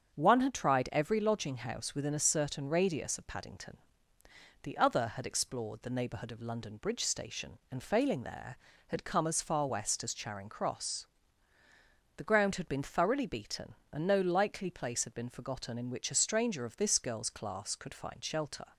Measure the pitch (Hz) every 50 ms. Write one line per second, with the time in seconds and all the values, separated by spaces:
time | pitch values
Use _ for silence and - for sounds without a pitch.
0 | _ _ _ - 147 190 233 254 254 277 - - - 156 135 131 127 - - 151
1 | - - 220 220 208 214 214 208 - 147 131 117 123 123 117 113 - - - 135
2 | 135 147 147 151 - - - 160 147 143 - - 139 139 156 175 190 196 165 127
3 | - - - - - - - 92 - - - - - - - - - _ _ _
4 | _ _ _ _ _ - - - - - _ _ - 147 - - 254 277 - 143
5 | 117 110 - - 123 - - - - _ 131 123 113 107 110 113 - 123 127 127
6 | 123 120 - 110 - 117 120 110 117 117 117 117 110 107 107 104 - 190 240 -
7 | - - - - - 113 - - - 69 101 - _ _ 131 131 - - 196 226
8 | 277 277 202 135 107 - - - - 117 123 - - - - _ _ _ - -
9 | _ - - 180 156 160 160 - - - 165 151 147 135 117 101 110 - - -
10 | - 113 - - - 110 104 98 98 107 - - 202 151 - - - - - -
11 | - _ _ _ _ _ _ _ _ _ _ _ _ _ - - _ _ _ _
12 | _ _ _ - 151 - 220 214 202 196 185 - 160 - 143 135 139 - - -
13 | 170 196 262 285 262 - - 110 104 - - - - - 117 _ _ _ - 151
14 | 160 190 202 196 190 180 170 185 208 208 - - 196 175 - - - 123 120 -
15 | - 120 - 120 117 123 - - 120 - 131 - - - 117 120 120 123 123 -
16 | - - 139 - - - 165 220 233 240 202 139 120 117 - - 202 214 - -
17 | - 131 113 110 110 - - - 113 104 92 95 113 - - - - 143 - -
18 | - - - - - - - 156 151 139 - - - - -